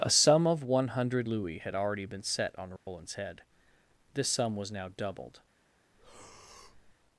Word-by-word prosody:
A -, -, -1 dB
sum 155 Hz, +2 st, +9 dB
of 165 Hz, -3 st, +2 dB
one 130 Hz, +1 st, +2 dB
hundred 125 Hz, -1 st, -1 dB
Louis 100 Hz, -8 st, -4 dB
had 95 Hz, -, -8 dB
already 100 Hz, 0 st, -2 dB
been 95 Hz, +1 st, -12 dB
set -, -, -2 dB
on 95 Hz, -1 st, -12 dB
Roland's 95 Hz, -3 st, -12 dB
head: -, -, -9 dB, 0.7 s
this 135 Hz, -1 st, -1 dB
sum 120 Hz, -5 st, +1 dB
was 100 Hz, 0 st, -7 dB
now 95 Hz, -3 st, -9 dB
doubled. 100 Hz, -4 st, -9 dB
105 Hz, 150 wpm, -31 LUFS, 95-130 Hz, 0.7 s, sum